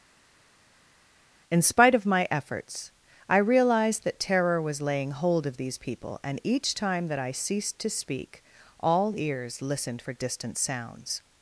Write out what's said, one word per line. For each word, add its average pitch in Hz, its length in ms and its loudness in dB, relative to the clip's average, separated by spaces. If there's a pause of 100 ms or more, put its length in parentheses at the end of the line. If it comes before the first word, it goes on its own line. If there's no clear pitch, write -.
(1500)
"In 170 100 6
spite 247 320 8
of 202 120 0
my 185 260 2
efforts, - 600 -6 (380)
I 190 80 6
realized 220 640 4
that - 140 -4
terror 175 420 2
was 147 220 -4
laying 143 300 -2
hold 160 340 0
of 131 120 -6
these 131 200 -6
people, - 460 -8
and 139 180 -4
each 247 320 -2
time 175 340 -2
that 147 120 -4
I 127 120 -6
ceased - 480 -6
to 220 100 -4
speak, - 540 -8 (360)
all 190 360 2
ears 131 460 -6
listened 135 400 -4
for 131 140 -10
distant 120 440 -6
sounds. - 680 -6 (180)